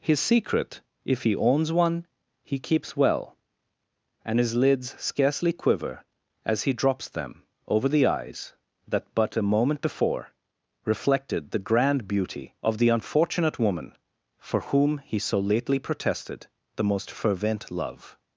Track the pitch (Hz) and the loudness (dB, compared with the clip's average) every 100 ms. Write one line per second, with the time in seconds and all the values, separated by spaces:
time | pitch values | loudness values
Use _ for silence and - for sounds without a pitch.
0 | - 151 - 233 - 85 - - _ _ | 2 0 2 0 2 -2 -2 -10 _ _
1 | - 127 117 98 113 143 160 165 170 170 | -4 0 0 2 2 2 0 2 0 0
2 | 170 _ _ _ _ 135 - 160 - - | -8 _ _ _ _ -8 0 -2 -2 2
3 | 131 71 50 _ _ _ _ _ _ _ | 2 2 -4 _ _ _ _ _ _ _
4 | _ _ - 113 120 120 135 135 127 - | _ _ -2 0 2 2 2 2 -2 -10
5 | - - 139 143 170 165 139 98 73 64 | -6 0 0 2 -2 0 0 0 -2 -8
6 | _ _ _ _ - 107 139 127 135 127 | _ _ _ _ -4 -2 -2 0 0 0
7 | - 82 67 57 _ _ - 110 131 147 | -8 -8 -8 -12 _ _ -2 0 2 2
8 | 120 71 62 - - _ _ _ - 104 | 2 0 -6 -12 -16 _ _ _ -4 -4
9 | _ - 107 - 101 107 127 147 156 - | _ 0 0 0 0 2 2 0 -4 0
10 | 101 65 - _ _ _ _ _ - 107 | 0 0 -8 _ _ _ _ _ -2 0
11 | - 135 - 87 73 107 95 117 135 143 | 2 0 0 -6 -4 -6 2 2 2 0
12 | 98 101 92 - - _ - 110 117 117 | 0 -2 -2 -6 -12 _ -2 2 2 2
13 | - 151 165 - 160 - 110 85 69 _ | 0 0 0 0 -2 0 0 0 -8 _
14 | _ _ _ _ - 104 - 139 147 147 | _ _ _ _ -4 -4 0 2 2 0
15 | - 104 - 101 98 110 120 135 135 156 | -4 -4 0 -2 2 0 0 -4 -2 -2
16 | - 90 - 73 - _ _ - 104 98 | -2 -4 -8 -12 -14 _ _ -2 0 0
17 | - - 113 92 104 110 - 90 71 64 | -4 -2 -2 0 -2 -4 -6 -6 -6 -8
18 | - - _ | -20 -20 _